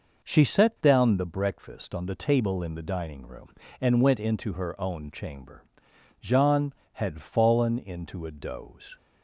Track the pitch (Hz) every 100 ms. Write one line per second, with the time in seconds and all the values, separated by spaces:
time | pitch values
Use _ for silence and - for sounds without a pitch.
0 | _ _ - - 143 - 226 _ 147 131
1 | 120 95 87 92 98 - - - - 87
2 | 90 95 - 143 104 92 85 80 80 92
3 | 82 71 62 62 - - - - 131 120
4 | 135 120 110 110 107 90 90 80 95 82
5 | 73 - 90 71 65 - _ _ _ _
6 | _ _ 92 127 143 147 143 - _ -
7 | 101 76 - - 113 117 117 117 - 87
8 | 85 87 80 73 85 62 - - - -
9 | _ _